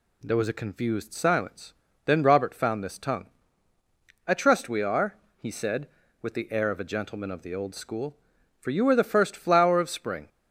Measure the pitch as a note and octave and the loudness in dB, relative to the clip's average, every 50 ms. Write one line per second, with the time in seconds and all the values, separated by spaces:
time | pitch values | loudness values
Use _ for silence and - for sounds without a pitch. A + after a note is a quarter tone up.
0 | _ _ _ _ - G#2+ A2+ A#2 A2 A2 A2 - A#2 G#2 F#2 - A#2+ A#2 A2 G#2 | _ _ _ _ -4 0 0 0 0 -2 -4 -6 -8 -8 -6 -4 -2 -2 -2 -2
1 | - - - - - E3 F3+ C#3+ F#2 - _ - - - _ _ _ _ _ _ | -4 -8 -10 -2 0 0 0 0 -2 -6 _ -18 -20 -20 _ _ _ _ _ _
2 | _ - D3 D#3+ C#3+ C3+ C#3+ D3 C3 G2+ - - C3 A#2 A2 G#2 F#2+ F#2 - - | _ 2 2 6 8 6 6 6 4 0 -4 -2 -2 -2 0 -2 -6 -8 -10 -8
3 | - C#3 B2+ F#2 G2+ - _ _ _ _ _ _ _ _ _ _ _ _ _ _ | -6 -6 -6 -6 -8 -16 _ _ _ _ _ _ _ _ _ _ _ _ _ _
4 | _ _ _ _ _ - F#3 - - C#4 B3+ - - - A#2 G#2+ G#2 G2+ G#2+ C#3 | _ _ _ _ _ -4 -4 2 4 4 4 4 2 -4 -2 -2 0 0 0 0
5 | G3 G#3 - _ _ _ _ _ - A#2 - - - G#2 G#2+ C3+ D3 - _ _ | 0 -2 -6 _ _ _ _ _ -10 -10 -8 -6 -4 -4 -4 -4 -6 -10 _ _
6 | _ _ _ _ - A2+ - A#2+ A2+ - A2 A2 G#2+ G#2+ G2 F2 G2 E2 G#2 G#2+ | _ _ _ _ -10 -6 -6 -6 -6 -4 -2 0 0 0 -2 -4 -6 -6 -4 -6
7 | G2+ - - G#2 G2 F#2+ F#2 E2+ E2 F2 F2 F#2+ G2 G2 F#2+ - - - A#2 A2 | -6 -6 -8 -10 -8 -8 -8 -10 -8 -8 -6 -6 -6 -8 -10 -14 -12 -8 -8 -6
8 | C3 D3 D3 _ _ _ _ _ _ _ _ _ - B2+ C3+ F3+ B3 C4+ C4 A#3+ | -6 -8 -10 _ _ _ _ _ _ _ _ _ -6 -4 -2 0 2 4 4 2
9 | G#3+ - - G#3 G3 - - - - F3 F3 E3+ F3 F3 F3 F3 E3+ - - - | 2 2 2 2 2 2 -2 -8 0 4 6 6 6 6 4 2 0 -2 -8 -10
10 | _ A#2 F#2+ D#2 D2 - _ _ _ _ | _ -8 -8 -8 -10 -16 _ _ _ _